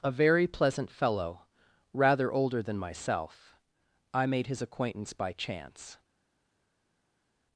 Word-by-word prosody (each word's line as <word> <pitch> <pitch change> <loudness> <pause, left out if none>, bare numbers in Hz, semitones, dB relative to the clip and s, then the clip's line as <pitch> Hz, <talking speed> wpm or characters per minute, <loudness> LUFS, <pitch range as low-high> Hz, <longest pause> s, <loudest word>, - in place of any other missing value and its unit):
"A 140 - +2
very 155 +6 +6
pleasant 140 -5 0
fellow, 90 -6 -2 0.5
rather 135 0 +5
older 130 -3 +1
than 105 -1 -5
myself; 90 -2 -6 0.6
I 130 0 +3
made 130 -1 0
his 130 -3 -4
acquaintance 115 -3 -5
by - - -5
chance." - - -9
130 Hz, 110 wpm, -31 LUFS, 110-135 Hz, 0.6 s, very